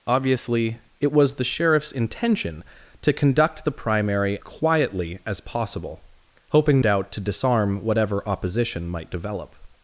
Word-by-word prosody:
Obviously, 120 -3 +1 0.2
it 145 0 +1
was 145 -2 +4
the 130 - -2
sheriff's 155 +3 +2
intention 115 - -2 0.4
to - - +3
conduct 155 +2 +2
the 150 - +1
primary 100 -5 -1
quietly 95 - -1
as - - -3
possible, - - -6 0.5
hoping 150 -3 +5
doubt 100 -5 +2
to - - -5
disarm 100 -1 +1
whatever 110 -2 0
opposition 100 -1 -2
might 85 -2 -8
develop. 100 +4 -8
115 Hz, 130 wpm, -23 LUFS, 100-145 Hz, 0.5 s, hoping